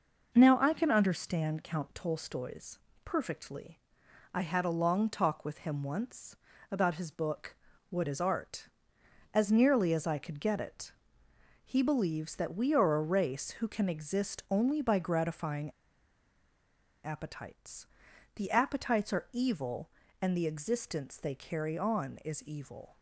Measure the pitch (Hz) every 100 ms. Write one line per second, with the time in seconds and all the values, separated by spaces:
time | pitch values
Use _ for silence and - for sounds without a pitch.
0 | _ _ _ 233 262 262 285 320 311 220
1 | 190 170 - 170 156 156 - 160 139 -
2 | 170 160 - 139 123 - - - _ _
3 | - 339 - 156 - 139 - - _ _
4 | _ - - 175 160 180 175 170 170 185
5 | 214 - 175 - 151 - 156 147 139 160
6 | 247 - - - _ - - 190 180 156
7 | 165 - 156 - - - - _ _ 175
8 | 170 139 180 170 - - - _ _ _
9 | _ - - 214 202 220 254 262 180 160
10 | 165 151 - 147 214 208 113 - - _
11 | _ _ _ _ _ _ - 262 262 277
12 | 180 156 156 - 170 170 262 302 180 151
13 | 156 196 151 135 - - 220 - 196 156
14 | 151 196 202 - - 196 247 302 240 196
15 | 170 165 165 - 160 147 151 _ _ _
16 | _ _ _ _ _ _ _ _ _ _
17 | 147 156 160 - 110 - - - - _
18 | - - _ - 196 214 277 277 - 226
19 | 202 190 - 240 254 170 127 120 156 _
20 | _ _ 190 180 165 156 147 233 - 156
21 | 135 - 147 131 - 160 156 160 202 220
22 | 135 120 156 151 - 147 131 - - _